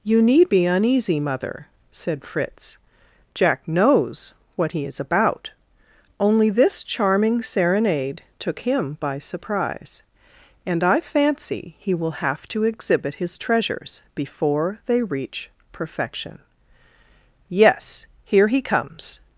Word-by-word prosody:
"You 225 Hz, +1 st, +4 dB
need 280 Hz, +11 st, +6 dB
be 180 Hz, -2 st, +4 dB
uneasy, 190 Hz, -, +2 dB
mother," 135 Hz, -3 st, -6 dB, 0.2 s
said -, -, -5 dB
Fritz; -, -, -6 dB, 0.6 s
"Jack -, -, +2 dB
knows 190 Hz, -, +2 dB, 0.2 s
what -, -, -1 dB
he -, -, -3 dB
is -, -, -8 dB
about; -, -, 0 dB, 0.7 s
only 215 Hz, +2 st, +4 dB
this 255 Hz, -, +3 dB
charming 220 Hz, +2 st, +2 dB
serenade 180 Hz, -9 st, +1 dB
took 170 Hz, -, -5 dB
him 200 Hz, -, -2 dB
by 140 Hz, -2 st, -3 dB
surprise, 185 Hz, +7 st, -5 dB, 0.6 s
and 180 Hz, -1 st, -1 dB
I 185 Hz, -, +5 dB
fancy 290 Hz, -, -1 dB
he 195 Hz, -3 st, -1 dB
will 165 Hz, -2 st, -2 dB
have 145 Hz, -1 st, -4 dB
to 220 Hz, -1 st, -2 dB
exhibit 220 Hz, -10 st, 0 dB
his 180 Hz, 0 st, -5 dB
treasures 230 Hz, -3 st, -1 dB
before 150 Hz, +6 st, -2 dB
they 245 Hz, -1 st, +2 dB
reach 140 Hz, -, -6 dB, 0.2 s
perfection. -, -, -7 dB, 1.1 s
Yes, 210 Hz, +5 st, +4 dB, 0.2 s
here 200 Hz, 0 st, +5 dB
he 270 Hz, +4 st, +2 dB
comes!" -, -, -3 dB
195 Hz, 120 wpm, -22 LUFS, 165-225 Hz, 1.1 s, need